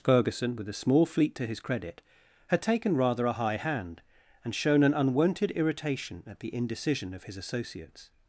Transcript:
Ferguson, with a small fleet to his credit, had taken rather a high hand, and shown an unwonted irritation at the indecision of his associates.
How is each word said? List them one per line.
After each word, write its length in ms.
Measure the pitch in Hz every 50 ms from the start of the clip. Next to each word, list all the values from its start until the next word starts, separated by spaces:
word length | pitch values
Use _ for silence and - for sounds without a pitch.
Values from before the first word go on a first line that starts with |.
| _
Ferguson, 520 | - 131 123 113 113 - - 127 120 120
with 120 | 113 104
a 60 | 104 101
small 320 | - - 127 131 156 170
fleet 300 | 165 - 165 151 - -
to 120 | - 127
his 120 | 110 113 -
credit, 420 | - - 131 110 87 85 - - _ _ _ _ _ _ _ _ _
had 140 | _ 180 170
taken 360 | - 220 226 233 - 220 170
rather 280 | 131 127 127 120 113 120
a 80 | 120 113
high 240 | 113 117 107 107
hand, 440 | 107 - 160 151 120 92 85 82 - _ _ _ _ _ _ _ _ _
and 120 | 120 110
shown 280 | - - 151 147 147 143
an 100 | 139 -
unwonted 580 | 151 139 135 123 135 160 185 175 - 214 180
irritation 720 | - 170 156 160 147 - - 151 139 139 - - - 87 -
at 140 | 113 101 _
the 140 | - 110 -
indecision 600 | 123 120 113 117 - - 156 139 - 101 92 92
of 100 | 92 -
his 140 | - 95
associates. 720 | 95 92 - - 120 117 - - 90 80 - _ - - _ _ _ _